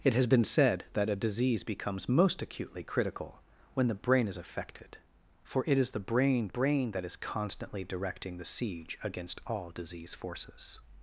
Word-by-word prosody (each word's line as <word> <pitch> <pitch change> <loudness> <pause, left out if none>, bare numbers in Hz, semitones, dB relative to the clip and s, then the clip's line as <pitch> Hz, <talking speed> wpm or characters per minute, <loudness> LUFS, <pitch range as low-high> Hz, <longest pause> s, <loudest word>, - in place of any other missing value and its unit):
It 135 - +5
has 130 +1 +5
been 120 0 +6
said - - +5
that 105 +1 +1
a 105 - +2
disease 115 +2 +1
becomes 95 -3 -4
most 175 +9 +5
acutely - - -7
critical - - -3 0.3
when 130 -2 +3
the 115 - +1
brain 125 +3 +3
is 95 - -2
affected. 85 - -10 0.5
For 130 - -1
it 140 -3 +5
is 130 -1 +3
the - - -3
brain 120 +2 +2
brain 130 +3 +1
that 95 -3 -4
is 90 - -2
constantly 105 -2 -5
directing 95 0 -5
the 90 - -9
siege 85 -6 -1
against 90 0 -4
all 105 -7 -4
disease 85 0 -6
forces. - - -2
105 Hz, 175 wpm, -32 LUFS, 95-125 Hz, 0.5 s, been